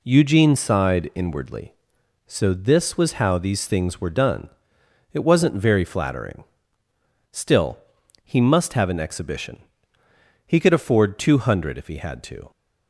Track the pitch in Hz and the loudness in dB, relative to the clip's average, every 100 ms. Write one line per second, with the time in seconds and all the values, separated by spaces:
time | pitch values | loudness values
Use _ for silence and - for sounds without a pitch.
0 | 123 135 143 160 156 139 - 101 95 92 | 6 4 6 6 6 4 2 2 2 2
1 | - 92 90 73 65 53 - _ _ _ | -2 -6 -6 -6 -8 -12 -14 _ _ _
2 | _ _ _ - 101 92 98 160 - - | _ _ _ -2 -2 0 2 0 0 -2
3 | 165 - 101 90 95 101 - 98 90 - | -4 0 0 0 -2 -4 -2 -2 -2 -4
4 | 90 80 131 57 - _ _ _ _ _ | -6 -2 -2 -2 -10 _ _ _ _ _
5 | _ 147 127 170 165 101 113 101 85 92 | _ -4 2 2 2 0 2 2 0 -6
6 | 69 65 50 - - _ _ _ _ _ | -6 -8 -12 -16 -20 _ _ _ _ _
7 | _ _ _ - - 127 71 57 _ _ | _ _ _ -16 2 2 2 -8 _ _
8 | _ _ _ 127 123 165 - 127 92 87 | _ _ _ 0 4 2 0 -2 -2 -2
9 | 78 - 78 67 - - _ _ _ _ | -6 -10 -10 -10 -10 -18 _ _ _ _
10 | _ _ _ _ _ 165 180 165 - 113 | _ _ _ _ _ 2 4 2 2 2
11 | 104 98 - 143 120 98 76 62 - 76 | 2 0 2 2 2 -2 -2 -10 -12 -12
12 | 82 62 - - 50 _ _ _ | -10 -12 -16 -18 -18 _ _ _